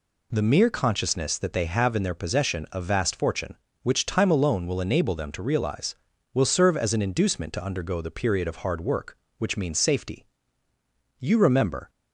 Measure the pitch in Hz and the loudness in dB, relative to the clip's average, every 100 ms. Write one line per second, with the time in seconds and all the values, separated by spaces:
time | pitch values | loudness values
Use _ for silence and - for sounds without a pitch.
0 | _ _ _ 107 107 151 226 - 123 - | _ _ _ 0 4 6 4 2 0 0
1 | 90 - 76 - 95 92 85 98 123 110 | -2 -2 -4 -4 -2 -2 -2 0 0 0
2 | 95 85 87 127 139 80 76 95 87 98 | -2 -4 -2 -2 0 -4 -6 -6 -2 0
3 | 95 - 139 - - - _ _ 117 131 | 0 -2 -2 -2 -10 -14 _ _ -2 -2
4 | - - 196 151 143 101 87 90 92 143 | 0 2 4 4 2 0 -2 -2 2 2
5 | 135 80 76 82 104 147 80 - - - | 0 -2 -6 -6 -2 -2 -2 -6 -10 -12
6 | _ _ _ 127 135 - 185 156 113 110 | _ _ _ 0 2 4 4 4 0 0
7 | 101 92 202 - - - 95 92 87 87 | 0 2 0 0 -6 -6 -6 -6 -4 -4
8 | 82 - 120 98 82 - 95 85 92 127 | -6 -4 0 0 0 -4 -4 -2 -2 -4
9 | - - _ _ 113 - 90 80 - 135 | -6 -20 _ _ -4 -2 -4 0 0 0
10 | - - _ _ _ _ _ _ _ _ | -2 -14 _ _ _ _ _ _ _ _
11 | _ _ 131 220 175 127 101 67 - _ | _ _ 0 4 6 4 2 -2 -12 _
12 | _ | _